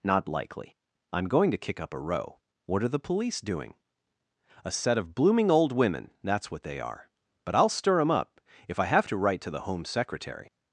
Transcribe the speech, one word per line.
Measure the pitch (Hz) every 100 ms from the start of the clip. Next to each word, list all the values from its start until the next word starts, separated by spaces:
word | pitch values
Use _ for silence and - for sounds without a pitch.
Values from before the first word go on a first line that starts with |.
Not | 98 95 76
likely. | 76 60 - - _ _ _ _
I'm | 87 92
going | 139 196
to | 107
kick | - 95
up | 82
a | 67
row. | 76 85 - - _ _
What | - 95
are | 120
the | 143
police | - 185 240 -
doing? | 101 85 58 - _ _ _ _ _ _ _ -
A | 90
set | - 123 117
of | 85
blooming | 104 165 226 208
old | 156 156
women, | 123 117 71 50 _
that's | 98 101 -
what | 80
they | 78 69
are. | 58 50 - _ _ _
But | -
I'll | 110 214
stir | - - 180
'em | 151
up, | 135 - _ _ - -
if | 87
I |
have | 90 165 -
to | 101
write | 101 95
to | -
the | 73
Home | - 92
Secretary." | 80 120 123 76 - - - _ _